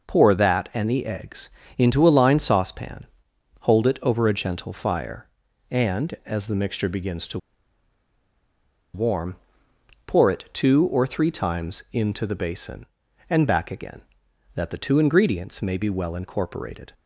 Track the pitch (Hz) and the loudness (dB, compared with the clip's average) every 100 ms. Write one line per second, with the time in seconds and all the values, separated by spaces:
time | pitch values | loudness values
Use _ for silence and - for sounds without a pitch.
0 | - 185 117 95 101 90 - 117 107 131 | 0 6 6 6 4 2 -2 -4 -2 -2
1 | 117 95 - - - - - - 123 127 | -4 -8 -10 -16 -18 -20 -14 2 2 6
2 | 170 143 127 147 - 101 92 - - - | 6 8 6 4 2 0 0 -10 -14 -14
3 | - _ _ _ _ _ - 113 120 139 | -18 _ _ _ _ _ 2 4 4 0
4 | - 117 110 101 95 90 98 98 107 87 | -2 0 0 0 -4 -6 -10 -6 -4 -4
5 | 58 - - _ _ _ _ 127 113 92 | -6 -12 -18 _ _ _ _ -2 -2 -2
6 | 156 - - 107 101 101 98 - 98 95 | -6 -10 -6 -6 -4 -4 -4 -4 -4 -4
7 | 92 82 - 113 _ _ _ _ _ _ | -6 -8 -8 -10 _ _ _ _ _ _
8 | _ _ _ _ _ _ _ _ _ 90 | _ _ _ _ _ _ _ _ _ -2
9 | 113 92 87 87 _ _ _ _ _ _ | 0 0 -4 -10 _ _ _ _ _ _
10 | - 180 110 90 - - 131 139 175 147 | 0 4 4 2 -8 -2 2 4 2 0
11 | 131 - 160 - 90 85 82 - - 120 | -2 0 -2 0 -4 -2 -6 -8 -6 -2
12 | 107 101 101 98 90 85 - - - _ | -2 -2 -6 -4 -6 -6 -10 -14 -18 _
13 | _ _ _ 165 139 87 - 92 - - | _ _ _ 0 2 0 -2 -12 -12 -16
14 | _ _ _ _ _ - 85 104 - 139 | _ _ _ _ _ -6 -6 -6 0 2
15 | 151 165 208 90 92 - 95 95 107 92 | 4 4 2 -2 -8 -6 -4 -2 -2 -2
16 | 87 87 90 - 90 - - - - _ | -4 -6 -6 -4 -4 -6 -10 -12 -18 _